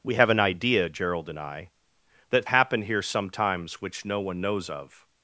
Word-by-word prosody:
We 125 -2 -3
have 120 -1 +7
an 110 - +4
idea, 95 0 +3
Gerald 85 +2 -4
and 75 - -11
I, 75 +4 -11 0.6
that 125 - +3
happen 125 -3 +4
here 105 -1 -2
sometimes 95 -4 -3
which - - -9
no 100 0 -3
one 95 -2 -6
knows 100 -2 -3
of. 70 -2 -12
100 Hz, 185 wpm, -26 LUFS, 85-110 Hz, 0.6 s, have